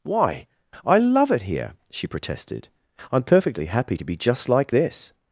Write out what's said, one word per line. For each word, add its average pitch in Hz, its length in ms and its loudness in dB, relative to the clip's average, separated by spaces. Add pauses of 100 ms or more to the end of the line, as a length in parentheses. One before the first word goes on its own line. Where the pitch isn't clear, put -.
"Why, 160 440 -2 (380)
I 180 120 4
love 262 340 4
it 123 120 0
here!" 76 300 -6 (180)
she - 160 -6
protested. - 640 -8 (420)
"I'm 131 120 2
perfectly 131 440 2
happy 95 300 -2
to - 60 -10
be 82 140 -6
just 120 320 0
like 131 240 2
this." - 440 -2 (180)